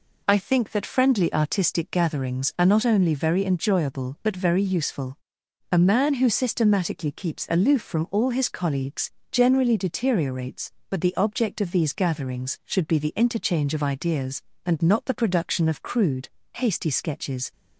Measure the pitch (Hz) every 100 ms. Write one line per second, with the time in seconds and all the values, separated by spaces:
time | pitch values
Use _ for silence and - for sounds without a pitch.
0 | _ _ - 202 - 262 214 208 - -
1 | 262 220 170 - 151 - 180 - - 180
2 | 165 143 131 127 131 - 180 214 240 214
3 | 175 143 160 180 190 180 - 190 147 135
4 | 127 143 214 196 180 180 196 185 - -
5 | 131 139 _ _ _ _ _ 170 185 226
6 | 285 262 254 - 254 - 214 202 175 -
7 | 151 - 175 - - 170 220 277 - 156
8 | 143 202 254 240 254 - 170 139 135 -
9 | - - - - 247 262 247 220 180 -
10 | 269 214 139 127 123 - - - _ 185
11 | 180 - 208 - 220 - 180 180 156 -
12 | 180 156 131 127 127 - _ - 160 156
13 | 147 - 240 214 - 165 143 147 143 139
14 | 170 156 131 - - - - 160 165 208
15 | - 233 220 170 - - 160 151 - 247
16 | 185 131 - _ _ - 247 - 156 -
17 | - 139 - 131 131 _ _